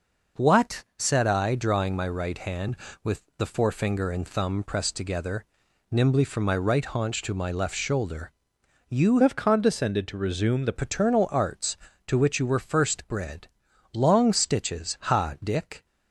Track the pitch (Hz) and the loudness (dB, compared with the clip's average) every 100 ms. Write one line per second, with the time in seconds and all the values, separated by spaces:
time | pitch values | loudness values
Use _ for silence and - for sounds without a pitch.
0 | _ _ _ - 131 202 247 - _ - | _ _ _ 0 4 6 4 -6 _ -6
1 | - 135 113 98 101 123 110 101 95 95 | 0 2 4 2 2 0 2 2 0 -2
2 | 90 90 87 87 - 90 104 123 - - | -2 -2 -4 -6 -6 -4 -4 -6 -12 -10
3 | 113 98 _ - 107 - 110 - 104 98 | -6 -6 _ -8 -6 0 0 0 -2 0
4 | 95 90 87 - 92 98 - 104 - - | -2 -4 -4 -4 -2 -2 -4 -4 -4 -6
5 | 95 90 90 104 - _ _ _ _ 117 | -6 -4 -4 -8 -10 _ _ _ _ 2
6 | 131 131 139 - 101 95 95 135 139 120 | 4 2 0 0 0 2 2 0 -2 -4
7 | 110 - - 95 90 90 92 - - 143 | -4 -4 -6 -4 -4 -2 -4 -4 -2 -2
8 | 98 80 80 _ _ _ _ _ _ 123 | -2 -8 -12 _ _ _ _ _ _ 2
9 | 185 247 262 - 214 220 214 - 113 101 | 4 6 4 2 2 4 2 2 0 0
10 | 98 98 95 87 110 127 127 - 127 - | -2 -4 -2 2 2 2 -2 -4 -6 0
11 | 214 240 196 135 92 - - - - _ | 2 2 2 0 -2 -4 -8 -8 -16 _
12 | - 127 143 - 123 131 - 160 147 - | -2 2 2 0 0 -2 0 0 0 -2
13 | - 110 80 78 - _ _ _ _ 110 | -6 -6 -6 -12 -18 _ _ _ _ 2
14 | 135 208 240 196 - 120 - 85 82 - | 4 6 4 2 0 -2 -2 -8 -8 -8
15 | - 117 82 73 95 131 - - _ _ | 0 0 0 -6 -4 -4 -4 -20 _ _
16 | _ | _